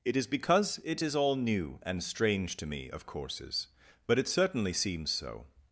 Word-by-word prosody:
It 120 Hz, -, +1 dB
is 135 Hz, -, +2 dB
because 185 Hz, -, +3 dB
it 160 Hz, 0 st, -2 dB
is 155 Hz, -2 st, 0 dB
all 140 Hz, -1 st, +4 dB
new 105 Hz, -, -1 dB
and 90 Hz, -1 st, -4 dB
strange 100 Hz, -5 st, +1 dB
to -, -, -7 dB
me, 70 Hz, -4 st, -7 dB
of -, -, -11 dB
courses, -, -, -5 dB, 0.4 s
but 120 Hz, +2 st, +4 dB
it 135 Hz, -, +1 dB
certainly 125 Hz, -, +2 dB
seems 85 Hz, -5 st, 0 dB
so. -, -, -3 dB
115 Hz, 190 wpm, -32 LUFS, 85-145 Hz, 0.4 s, all